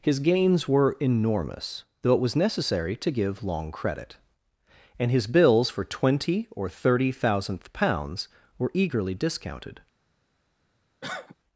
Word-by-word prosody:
His 145 -3 +1
gains 180 +2 +3
were 135 0 +3
enormous, 110 - -1 0.2
though 125 - +4
it 125 - +2
was 125 - 0
necessary 145 - 0
to 175 - -2
give 100 - -3
long 80 -4 -5
credit; - - -7 0.8
and 120 0 0
his 130 -5 +2
bills 120 -4 +6
for - - -5
twenty 170 - 0
or 95 -2 -6
thirty 130 +5 +1
thousandth 100 -7 -2
pounds 75 0 -2 0.3
were 125 - -2
eagerly 125 - -1
discounted. 160 - -6
125 Hz, 125 wpm, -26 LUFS, 100-150 Hz, 0.8 s, bills